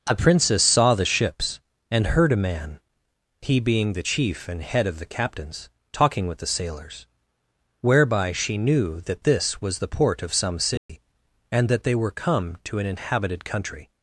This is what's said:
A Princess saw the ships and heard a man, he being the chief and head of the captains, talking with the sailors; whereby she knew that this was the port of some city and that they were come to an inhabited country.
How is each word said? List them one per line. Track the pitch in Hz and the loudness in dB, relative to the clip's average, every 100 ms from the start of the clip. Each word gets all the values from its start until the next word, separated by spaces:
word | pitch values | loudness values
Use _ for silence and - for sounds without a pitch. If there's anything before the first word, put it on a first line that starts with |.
| - | 0
A | |
Princess | 120 165 175 - 104 | 4 6 6 4 4
saw | - - 120 | 4 6 4
the | 110 | 4
ships | 90 - 107 - - - _ _ _ | 2 0 0 -2 -6 -6 _ _ _
and | 113 107 | 0 2
heard | 160 165 | 4 4
a | |
man, | 110 92 82 76 73 _ _ _ _ _ _ | 4 0 -4 -8 -14 _ _ _ _ _ _
he | - 131 | 0 0
being | 117 113 107 | 2 2 0
the | 90 | -2
chief | - - 120 80 - | -4 0 0 -2 -8
and | 85 | -8
head | 78 127 98 | -2 0 0
of | 80 | -4
the | |
captains, | 82 - 120 - 78 - - _ _ | -10 -6 -6 -6 -12 -12 -16 _ _
talking | - 147 - 90 | 2 2 2 -4
with | 82 | -6
the | - | -6
sailors; | - 87 76 76 - - _ _ _ _ _ _ _ | -6 -6 -8 -14 -18 -20 _ _ _ _ _ _ _
whereby | 120 135 143 107 92 | 4 4 4 2 0
she | - - 104 | -2 -4 -2
knew | 120 151 90 82 | 2 2 0 -4
that | - 92 | -6 -2
this | - 131 - - | 0 0 -2 -4
was | 101 92 | -6 -4
the | 95 | -6
port | - 143 - | 0 0 0
of | 87 | -4
some | - 95 85 | -2 -2 -2
city | - - - - _ _ _ _ _ | -4 -4 -8 -20 _ _ _ _ _
and | 120 120 | 0 2
that | 120 | 2
they | 131 | 0
were | 120 110 | 0 -2
come | - - 127 87 87 | -2 -2 0 -2 -8
to | - 104 | -6 -4
an | 101 | -4
inhabited | 92 - 120 98 90 | -6 -4 -2 -2 -4
country. | - 107 98 71 - _ | -4 -6 -6 -12 -18 _